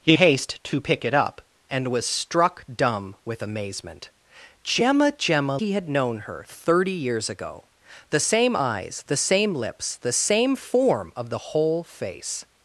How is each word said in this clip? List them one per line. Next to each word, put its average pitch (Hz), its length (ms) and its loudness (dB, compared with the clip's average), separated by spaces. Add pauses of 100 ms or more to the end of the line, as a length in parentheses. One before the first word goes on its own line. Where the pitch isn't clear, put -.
He 160 160 6
haste 156 500 4
to 143 160 -2
pick 139 240 -2
it 123 120 0
up, - 260 0 (260)
and 131 220 -4
was 120 160 -2
struck - 680 -2
dumb 104 520 -2
with 113 180 -8
amazement: 101 680 -10 (540)
Gemma, 285 480 2
Gemma 143 440 0
he 202 160 -2
had 190 180 -2
known 127 300 0 (100)
her 76 180 -12
thirty 185 460 0
years 123 340 -4
ago! 82 420 -10 (420)
The 151 100 4
same 233 340 2
eyes, 113 520 -2
the 143 100 0
same 196 380 2
lips, - 420 -6
the 123 140 -4
same 226 440 2
form 180 600 2
of 120 160 -6
the - 240 -6
whole 160 260 2
face! - 640 -10 (200)